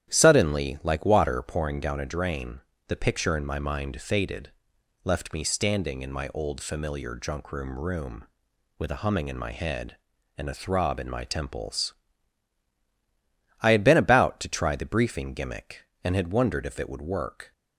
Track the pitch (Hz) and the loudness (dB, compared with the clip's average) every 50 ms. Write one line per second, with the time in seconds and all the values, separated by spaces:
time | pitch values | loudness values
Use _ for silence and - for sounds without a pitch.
0 | _ _ - - - 160 156 131 90 78 73 73 71 69 67 73 - 85 78 78 | _ _ 2 8 8 8 10 8 6 4 2 0 -2 -4 -6 -4 -2 -2 -2 0
1 | - 95 104 104 80 - 64 62 - - - 87 78 73 71 71 69 73 71 71 | 4 4 6 6 6 4 0 -4 -6 -4 -4 -2 -2 -2 -2 -4 -4 -4 -4 -4
2 | 69 65 - 85 90 90 80 69 62 60 58 - _ _ _ _ _ - 90 - | -6 -4 -4 -2 -2 -2 -2 -4 -6 -10 -12 -14 _ _ _ _ _ -8 -4 0
3 | - 120 - - - 95 82 76 71 71 69 71 73 71 73 71 69 69 65 - | 0 0 0 0 0 0 0 0 0 -2 -4 -4 -2 -2 -4 -4 -4 -8 -8 -10
4 | - - 107 104 95 - - - - - _ _ _ _ _ _ _ _ _ _ | -4 -2 0 0 0 -2 -6 -10 -12 -18 _ _ _ _ _ _ _ _ _ _
5 | _ 95 90 - - - - 80 73 - - - - 104 104 101 87 76 67 65 | _ 0 0 0 -2 -6 -6 -4 -2 -4 -2 0 0 0 0 0 -2 -4 -6 -6
6 | 65 67 67 67 69 - - 78 76 73 71 67 - - 80 76 76 76 73 71 | -8 -8 -6 -6 -8 -6 -6 -6 -4 -4 -6 -6 -8 -8 -6 -4 -4 -4 -4 -6
7 | 64 60 60 60 - - 76 69 - - - 69 67 67 64 65 76 90 90 82 | -6 -8 -10 -8 -6 -6 -6 -6 -8 -8 -8 -8 -6 -6 -6 -4 -4 -4 -4 -4
8 | 71 64 57 53 - _ _ _ _ _ _ _ _ _ _ _ - - 69 65 | -6 -8 -10 -12 -16 _ _ _ _ _ _ _ _ _ _ _ -6 -6 -6 -2
9 | - 104 104 90 73 69 65 64 60 58 57 - 87 80 71 60 60 60 - _ | 0 0 0 0 -2 -2 -6 -6 -6 -8 -6 -4 -4 -4 -4 -4 -6 -10 -14 _
10 | _ _ _ _ _ _ _ - 73 71 67 - - - 92 92 87 73 69 64 | _ _ _ _ _ _ _ -8 -8 -8 -8 -8 -4 -2 0 2 2 0 0 -2
11 | 65 64 62 60 60 - - - 73 67 - 57 53 50 - - - - - _ | -6 -6 -6 -8 -6 -6 -4 -4 -4 -6 -6 -8 -8 -6 -4 -4 -4 -6 -6 _
12 | _ _ _ _ _ _ _ _ _ _ _ _ _ _ _ _ _ _ _ _ | _ _ _ _ _ _ _ _ _ _ _ _ _ _ _ _ _ _ _ _
13 | _ _ _ _ _ _ _ _ _ _ _ _ - 113 113 107 98 127 160 160 | _ _ _ _ _ _ _ _ _ _ _ _ 6 6 6 8 8 8 8 8
14 | 104 - 123 131 98 67 - _ - - - - 85 78 73 67 - - - 110 | 8 8 6 6 6 4 0 _ -10 -8 -4 0 0 0 0 0 -4 0 2 2
15 | 120 117 - 71 67 67 65 - 69 64 57 52 - _ - - _ _ _ _ | 2 2 0 -6 -6 -6 -6 -6 -6 -6 -6 -10 -12 _ -20 -20 _ _ _ _
16 | _ 90 90 98 92 85 95 120 127 107 76 71 67 69 - - 71 - 67 65 | _ 0 0 0 0 0 2 2 2 2 0 -2 -4 -4 -6 -6 -6 -6 -6 -8
17 | 71 82 95 90 65 55 - _ - - _ _ _ _ _ | -6 -4 -4 -4 -4 -6 -8 _ -20 -20 _ _ _ _ _